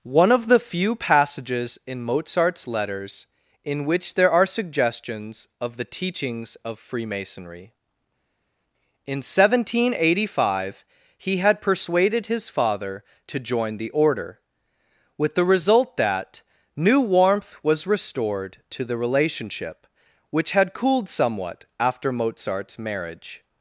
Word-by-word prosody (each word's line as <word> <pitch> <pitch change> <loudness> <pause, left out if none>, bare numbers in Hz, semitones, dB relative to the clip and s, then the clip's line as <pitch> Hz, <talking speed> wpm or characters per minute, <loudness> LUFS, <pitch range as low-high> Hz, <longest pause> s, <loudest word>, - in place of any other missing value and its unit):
One 160 - +5
of 245 -2 +3
the 245 +1 +8
few 220 -1 -2
passages 130 - +1
in 130 -1 -9
Mozart's 165 +7 0
letters 100 -3 -5 0.4
in 145 0 -4
which 175 +3 0
there 185 0 +5
are 175 +3 +5
suggestions 115 - -3
of 120 -1 -7
the 125 - -5
teachings 135 -11 -4
of 115 -2 -8
Freemasonry. 100 -5 -8 1.3
In 135 0 -5
seventeen 235 - +4
eighty 175 +5 +2
five 95 0 -4 0.3
he 190 -1 -2
had 210 +2 +3
persuaded 195 +3 +2
his 230 0 -1
father 100 -2 -2 0.3
to 140 - -4
join 115 -3 -3
the 110 +1 -6
order, 150 -2 0 0.8
with 150 0 -2
the 180 - +4
result 210 +7 +4
that 95 0 -2 0.3
new 205 - +4
warmth 195 -3 +3
was 155 +2 +1
restored 105 - -1
to 130 - -4
the 120 -1 -5
relationship 125 - -2 0.4
which 160 +2 0
had 195 -1 +3
cooled 260 -4 0
somewhat 95 - -1 0.2
after 125 +2 0
Mozart's 115 -5 -4
marriage.) 100 -7 -8
145 Hz, 125 wpm, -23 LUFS, 115-190 Hz, 1.3 s, the